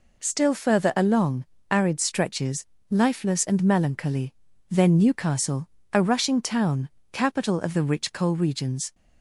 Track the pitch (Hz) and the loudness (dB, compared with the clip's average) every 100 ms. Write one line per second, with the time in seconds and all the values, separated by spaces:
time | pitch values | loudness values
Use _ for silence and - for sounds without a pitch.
0 | _ _ - - 294 269 254 214 180 - | _ _ -8 0 0 0 0 2 2 2
1 | 196 226 165 131 - - _ 202 190 156 | 2 2 2 -2 -8 -20 _ 0 0 0
2 | - - 160 - 135 139 - - _ 202 | -4 -2 -2 -2 -4 -6 -12 -20 _ 2
3 | 247 247 196 185 - 196 190 190 151 135 | 2 0 -2 -2 0 2 2 2 0 -2
4 | 151 139 131 _ - - _ 180 180 170 | -4 -4 -6 _ -20 -20 _ 2 4 6
5 | 226 - 170 135 - 139 160 - _ 202 | 4 2 -2 -2 -2 -4 -6 -18 _ 0
6 | 190 247 - 262 - 233 196 135 135 _ | 2 0 0 -2 -2 -2 0 0 -4 _
7 | _ - 269 269 226 175 175 170 143 147 | _ -4 -2 -2 -2 -2 -2 -2 0 -2
8 | - - 175 170 170 139 131 131 - _ | -4 -4 -2 0 -2 -2 -6 -6 -8 _
9 | _ _ | _ _